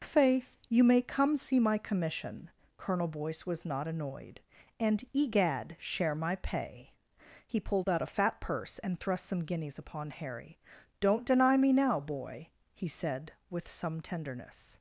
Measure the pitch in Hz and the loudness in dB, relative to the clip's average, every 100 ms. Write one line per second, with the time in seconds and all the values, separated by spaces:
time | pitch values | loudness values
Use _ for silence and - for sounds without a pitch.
0 | - 302 262 254 - _ - 233 240 247 | 2 4 6 4 0 _ 0 6 8 6
1 | 247 - 277 302 - 254 220 214 - 190 | 2 0 2 2 2 2 4 0 0 0
2 | 165 - - 104 160 _ _ _ - 180 | 0 -4 -8 -10 -14 _ _ _ -4 -2
3 | 170 151 151 160 - 165 165 139 160 165 | -2 -2 -6 -6 -6 -6 -4 -4 -4 -4
4 | 143 131 104 - _ _ - _ 220 214 | -6 -8 -14 -18 _ _ -20 _ 0 0
5 | - 269 285 202 175 131 143 165 - - | 0 -2 2 2 2 0 -6 -12 -8 -2
6 | 165 151 165 190 - 160 - 117 131 _ | -2 0 -4 -4 -4 -4 -6 -12 -20 _
7 | _ _ - - _ 220 - 196 185 170 | _ _ -20 -20 _ -4 0 0 0 -2
8 | 139 - 202 - - 139 - - 190 175 | -2 0 0 0 -6 -4 -6 -8 -6 -4
9 | - 185 - 175 156 170 151 - - 151 | -2 -4 -2 -4 -2 -4 -6 -10 -12 -10
10 | 151 - 143 120 143 - _ - _ _ | -10 -8 -8 -10 -14 -20 _ -20 _ _
11 | 196 226 247 254 262 269 269 262 269 165 | 4 4 4 6 6 6 6 6 4 0
12 | 143 143 117 120 160 _ _ _ 170 - | -2 -6 -6 -10 -14 _ _ _ -8 -4
13 | 165 135 160 - _ 175 - - 165 160 | -4 -4 -8 -20 _ -8 -8 -6 -4 -6
14 | - 170 143 123 - - - - | -6 -6 -6 -8 -12 -16 -16 -18